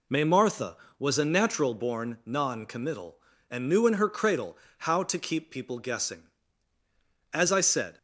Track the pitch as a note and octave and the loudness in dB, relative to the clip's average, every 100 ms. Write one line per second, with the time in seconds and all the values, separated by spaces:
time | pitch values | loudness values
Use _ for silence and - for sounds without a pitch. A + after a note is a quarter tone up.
0 | _ C#3 D#3 F3+ G#3+ - G2 - - _ | _ 0 4 6 4 0 -8 -10 -20 _
1 | C#3 C3+ D3+ F3 A3 - C#3 A2 A#2+ A2+ | 0 2 2 2 2 2 0 0 -4 -2
2 | A#2 A#2 - C#3 C#3 A2+ G#2+ A#2+ C#3 A#2+ | -6 -8 -6 -2 -2 -4 -10 -8 -6 -6
3 | E2+ - _ _ _ B2 B2+ F#3+ A#3 G#3 | -12 -16 _ _ _ -6 2 4 4 2
4 | G#3 - G#3+ D#3+ F#2 - - _ - E3+ | 0 0 0 0 -4 -12 -20 _ -2 0
5 | F3+ F3 - D#3+ D#3+ C3 B2 B2 B2 A2+ | 0 -6 -4 -4 -4 -12 -8 -8 -6 -4
6 | - E2 E2 _ _ _ _ _ _ _ | -6 -8 _ _ _ _ _ _ _ _
7 | _ _ _ D3+ F3 F#3+ F3+ D3 F#2 - | _ _ _ 0 4 4 2 0 -2 -8